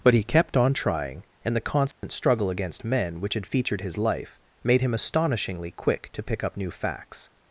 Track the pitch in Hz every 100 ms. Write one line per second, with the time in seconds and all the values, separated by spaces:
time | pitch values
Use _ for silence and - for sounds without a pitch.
0 | - 117 104 156 - 135 127 139 110 80
1 | 69 71 - _ 110 117 - 147 139 -
2 | - - 143 117 98 92 92 - 110 127
3 | 87 82 101 107 98 131 - 101 104 85
4 | 110 78 - - _ _ 120 127 131 117
5 | - 160 160 120 - 90 87 - - 98
6 | - - - 113 101 - 92 - 95 62
7 | - - - _ _